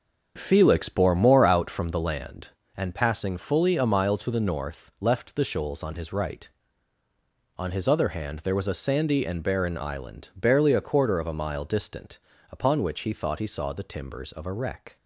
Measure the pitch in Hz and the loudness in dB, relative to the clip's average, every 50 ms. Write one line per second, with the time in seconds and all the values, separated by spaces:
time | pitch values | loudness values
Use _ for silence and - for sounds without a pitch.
0 | _ _ _ _ _ _ _ - - - 190 202 196 135 87 87 - - _ - | _ _ _ _ _ _ _ -16 0 4 6 8 8 8 6 4 2 -2 _ 4
1 | 92 92 87 87 101 123 135 135 117 90 90 87 85 - - - 87 82 82 85 | 4 4 6 6 6 8 8 8 8 6 6 4 2 -2 -6 -4 -4 -2 -2 -2
2 | 80 82 78 69 64 - - - - - _ _ _ _ _ - 95 90 87 - | -2 -2 -4 -4 -6 -10 -14 -16 -18 -20 _ _ _ _ _ -6 -6 -6 -2 0
3 | 123 117 113 - - 98 92 87 - - 147 156 175 185 180 147 127 113 98 98 | 0 0 0 -2 -4 -4 -4 -6 -4 0 0 2 2 2 2 2 2 2 2 2
4 | 95 101 104 101 - - 117 117 110 98 80 71 67 73 - - - - _ _ | 2 2 0 0 -2 -4 -2 0 0 0 -2 -2 -4 -8 -10 -12 -20 -20 _ _
5 | 98 113 123 - - - - - 143 - - 87 76 76 71 - - 78 78 85 | 0 0 0 0 -4 -8 -4 -4 -4 -2 -2 -4 -4 -4 -6 -6 -6 -8 -6 -8
6 | 82 - 95 101 98 - - - - - _ _ _ _ _ _ _ _ _ _ | -8 -4 -4 -4 -4 -4 -6 -10 -16 -20 _ _ _ _ _ _ _ _ _ _
7 | _ _ _ _ _ _ _ _ _ _ _ - 92 90 90 95 92 127 147 165 | _ _ _ _ _ _ _ _ _ _ _ -6 -6 -4 -2 0 2 2 2 2
8 | 147 87 - 85 76 71 78 76 - 95 95 98 90 98 90 - - - 135 147 | 2 -2 -2 -4 -6 -6 -8 -6 -4 -2 -2 0 0 -2 -2 -2 -2 0 0 0
9 | 160 151 143 139 - - 87 85 78 95 95 95 90 87 85 65 67 73 71 69 | 0 0 0 0 0 -2 -4 -4 -2 -2 0 0 0 -2 -4 -4 -6 -6 -6 -8
10 | 64 55 53 - - - _ 92 - 117 131 143 151 151 131 104 - - - 143 | -8 -10 -14 -14 -18 -18 _ 0 2 4 4 6 6 4 4 2 2 2 2 2
11 | 135 117 98 85 80 82 80 78 76 76 73 71 76 - - 104 - - - - | 2 2 0 0 0 -2 -4 -4 -4 -4 -4 -6 -4 -2 -2 -2 -2 -4 -10 -12
12 | - - - _ _ _ _ _ _ _ - _ - 131 151 147 104 82 - - | -12 -14 -20 _ _ _ _ _ _ _ -10 _ 0 0 0 2 0 -2 -4 -4
13 | - 110 107 - - 76 76 - 107 107 - - 73 69 76 90 - - - 80 | -6 -6 -6 -4 -4 -4 -4 -4 -4 -6 -4 -4 -4 -4 -6 -8 -10 -10 -10 -10
14 | 69 67 60 62 67 - - - 80 90 95 110 131 98 - - _ - _ _ | -10 -10 -10 -10 -12 -12 -12 -10 -8 -8 -6 -6 -6 -8 -8 -10 _ -20 _ _
15 | _ | _